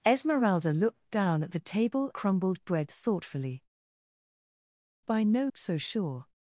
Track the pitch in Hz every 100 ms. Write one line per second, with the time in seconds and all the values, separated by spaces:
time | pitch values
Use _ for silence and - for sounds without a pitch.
0 | 220 262 311 294 226 175 160 151 220 _
1 | _ 214 190 160 156 170 - 202 233 269
2 | 269 - 202 190 190 180 - 165 151 -
3 | - 185 - 139 131 127 _ _ _ _
4 | _ _ _ _ _ _ _ _ _ _
5 | - 220 214 240 277 - - 160 - 226
6 | 170 127 - _